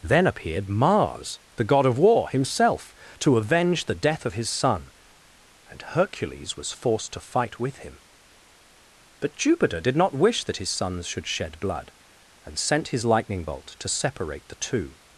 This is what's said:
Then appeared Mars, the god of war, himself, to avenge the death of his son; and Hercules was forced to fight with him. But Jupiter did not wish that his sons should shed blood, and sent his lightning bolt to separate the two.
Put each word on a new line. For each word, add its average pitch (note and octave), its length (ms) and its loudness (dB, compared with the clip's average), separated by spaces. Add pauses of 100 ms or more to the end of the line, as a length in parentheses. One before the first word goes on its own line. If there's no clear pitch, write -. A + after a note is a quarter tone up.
Then D3+ 220 4
appeared F#2+ 420 -2
Mars, A2+ 720 2 (180)
the A#2+ 60 0
god C#3 220 4
of B2 140 4
war, F#3+ 300 6
himself, - 640 0 (260)
to C3+ 180 4
avenge E3 480 2
the G#2 100 -2
death D3 300 0
of A#2 80 -2
his A2+ 160 -4
son; F2+ 420 0 (800)
and - 120 -18
Hercules - 760 -4
was D2 140 -10
forced - 420 -2
to - 60 -10
fight - 400 -4
with C3 180 -4
him. C#2 220 -16 (1200)
But - 160 -4
Jupiter - 440 2
did B2+ 160 0
not F3+ 180 2
wish F#3 300 2
that - 140 -6
his F#2 120 -6
sons F2+ 360 -4
should - 220 -8
shed - 320 -6
blood, F#2 320 -6 (540)
and - 120 -10
sent D3+ 300 0
his A#2+ 180 -4
lightning A2 400 2
bolt C#2 380 -10
to - 80 -8
separate E2 600 -4
the - 60 -14
two. D2+ 400 -4 (220)